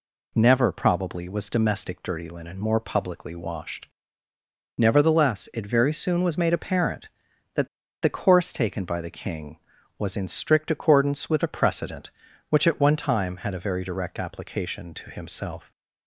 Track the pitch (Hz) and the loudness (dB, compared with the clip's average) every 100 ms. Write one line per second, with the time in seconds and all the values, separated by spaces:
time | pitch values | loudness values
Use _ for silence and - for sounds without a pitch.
0 | _ _ _ - 117 127 113 - 117 90 | _ _ _ 2 4 4 2 2 2 2
1 | 92 90 90 104 - 117 110 101 - 90 | -2 -6 -6 -2 0 2 2 2 0 -2
2 | - 82 82 85 82 95 110 110 - 104 | -6 -6 -8 -10 -10 -6 0 0 2 -2
3 | 98 85 85 85 90 82 - - - _ | -2 -8 -10 -8 -6 -8 -8 -14 -16 _
4 | _ _ _ _ _ _ _ - 113 131 | _ _ _ _ _ _ _ 2 4 6
5 | 151 160 143 104 - 117 104 117 131 151 | 4 4 2 0 -6 -8 -2 2 2 0
6 | - 175 180 156 170 170 - 185 143 76 | -2 0 0 0 -2 -2 -2 0 0 -4
7 | - _ _ _ _ - - _ _ _ | -14 _ _ _ _ -4 -4 _ _ _
8 | 151 - - 180 - - 110 - 90 85 | -2 0 4 6 4 0 -2 -2 -4 -4
9 | 82 - 101 80 73 78 _ _ _ _ | -6 -8 -8 -6 -10 -16 _ _ _ _
10 | 101 107 95 - - 156 - 156 - 143 | -2 0 0 -2 2 0 2 -2 4 4
11 | 139 143 - 156 160 - 107 - 80 73 | 4 -2 -2 -2 -2 0 2 2 -4 -10
12 | - _ _ _ _ 147 170 - 143 151 | -14 _ _ _ _ 2 2 4 2 2
13 | - 113 92 92 107 90 101 92 90 92 | 0 0 0 -2 -4 -2 -2 -2 -4 -4
14 | 90 - 87 - 90 - 87 - 87 80 | -6 -6 -8 -8 -8 -6 -6 -8 -10 -12
15 | - - 80 - 92 82 - _ _ _ | -12 -8 -2 0 -2 -8 -14 _ _ _